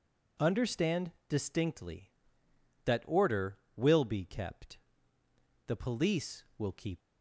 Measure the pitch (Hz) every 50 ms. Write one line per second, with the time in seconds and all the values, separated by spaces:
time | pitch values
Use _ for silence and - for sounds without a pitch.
0 | _ _ _ _ _ _ _ - 147 165 190 226 247 - - - 170 160 165 180
1 | 180 165 - _ _ _ 151 139 - - - 170 165 165 - - - 87 80 82
2 | 92 _ _ _ _ _ _ _ _ _ _ _ _ _ _ _ _ - 120 117
3 | - - 156 185 202 165 113 98 95 98 101 _ _ _ _ - 117 143 160 160
4 | 139 104 110 101 87 - - - 95 82 - _ - - - - _ _ _ _
5 | _ _ _ _ _ _ _ _ _ _ _ _ _ - 117 - - 127 120 117
6 | 156 208 214 147 - - - - - _ _ - 107 98 90 - - 107 90 -
7 | _ _ _ _